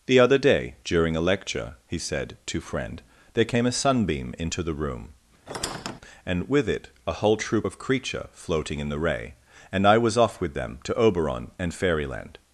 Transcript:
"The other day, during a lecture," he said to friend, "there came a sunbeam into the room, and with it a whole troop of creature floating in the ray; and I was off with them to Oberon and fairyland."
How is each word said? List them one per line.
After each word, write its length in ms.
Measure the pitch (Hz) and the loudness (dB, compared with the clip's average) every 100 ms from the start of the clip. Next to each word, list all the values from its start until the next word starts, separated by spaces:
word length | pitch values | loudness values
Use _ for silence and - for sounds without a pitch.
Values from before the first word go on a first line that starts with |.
| - | 6
"The 120 | 127 | 6
other 200 | 123 135 | 8 6
day, 340 | 135 87 60 - | 6 4 0 -10
during 320 | - 87 82 | 0 2 2
a 60 | 80 | 2
lecture," 540 | 85 98 - - 57 - _ | 0 0 -2 -8 -8 -14 _
he 120 | 85 | -8
said 380 | - 73 62 - - | -4 -6 -6 -10 -8
to 120 | 82 | -8
friend, 440 | - 80 58 - - _ _ | -6 -8 -8 -12 -16 _ _
"there 100 | - | 0
came 220 | 113 120 123 | 2 2 0
a 40 | |
sunbeam 640 | 123 139 127 95 71 62 - | 0 2 2 0 -2 -6 -6
into 240 | 82 - | -4 -4
the 100 | 82 | -4
room, 400 | 73 73 60 57 - _ _ - - - - - - - - | -4 -4 -6 -12 -20 _ _ -14 -10 -8 -8 -12 -14 -20 -14
and 240 | - 90 85 | -4 -4 0
with 200 | 143 104 | 0 0
it 200 | 73 - _ - | -4 -6 _ -8
a 60 | |
whole 240 | 90 107 107 | 0 2 2
troop 320 | - 110 | 0 -2
of 160 | 98 - | -2 -6
creature 480 | - 131 - - - | -2 -2 -2 -8 -10
floating 460 | - - 80 76 73 | -16 -4 -4 -2 -6
in 100 | 73 | -4
the 120 | 73 | -2
ray; 340 | 82 64 57 - _ - - | -2 -2 -8 -18 _ -20 -6
and 160 | 98 101 | 2 6
I 100 | 113 | 6
was 180 | 117 107 | 4 4
off 240 | 110 - | 2 0
with 140 | 87 | -6
them 280 | 69 60 65 | -6 -8 -10
to 100 | - - | -6 2
Oberon 560 | 113 87 76 62 62 - | 4 4 -2 -4 -8 -6
and 160 | 90 | -6
fairyland." 680 | - 95 80 69 58 50 - _ | -2 0 0 -2 -8 -12 -20 _